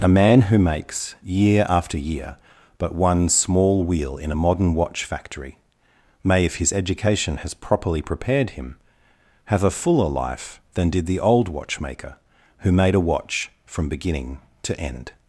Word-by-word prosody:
A - - +5
man 100 +7 +8
who 110 -1 +3
makes, 85 -6 -1
year 105 +3 +3
after 85 -1 0
year, 75 -2 -7 0.4
but - - -4
one 90 -1 +2
small 95 +1 +4
wheel 80 -6 -3
in 75 0 -7
a - - -4
modern 85 +2 +1
watch 85 +1 -2
factory, 65 -2 -11 0.7
may, 95 -2 +4
if - - -3
his 85 - +2
education 100 +1 -1
has - - -9
properly 80 -3 -2
prepared 130 - -2
him, 65 -3 -13 0.7
have 100 -1 0
a 100 - +4
fuller 170 - +2
life 65 -2 -6
than 90 -2 +1
did 90 -1 -1
the 95 +1 -2
old 120 -3 +4
watchmaker 75 - -8 0.4
who 95 - 0
made 95 +1 +4
a - - +5
watch 85 -2 -2
from 75 - -5
beginning 65 -7 -6 0.2
to - - -5
end. 60 +1 -9
90 Hz, 160 wpm, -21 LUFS, 80-95 Hz, 0.7 s, man